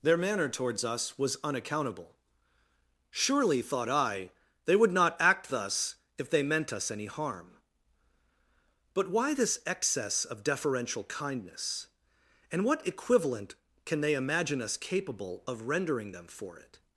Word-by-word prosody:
Their 165 +3 +6
manner 195 +5 +1
towards 125 -2 -2
us 115 -1 -2
was 135 0 0
unaccountable. 145 +1 -4 0.9
Surely, 270 - +3
thought 120 0 -3
I, 100 -10 +1 0.3
they - - +6
would 225 0 +7
not 175 -2 +5
act - - +6
thus - - -1 0.2
if - - -6
they - - +4
meant 155 +2 0
us - - -2
any 105 -2 -7
harm. 100 - -7 1.4
But 195 0 0
why 235 +9 +2
this 230 -7 +2
excess 105 - +2
of 105 -4 -11
deferential 125 -4 -1
kindness, 130 -10 -5 0.6
and 180 +4 0
what 315 +6 +1
equivalent 175 - +1 0.3
can 160 -2 -1
they 150 0 +3
imagine 145 0 0
us 110 - -2
capable 105 - -5
of 125 -3 -7
rendering 135 - -2
them 85 -1 -15
for - - -13
it? - - -25
145 Hz, 140 wpm, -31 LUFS, 115-180 Hz, 1.4 s, would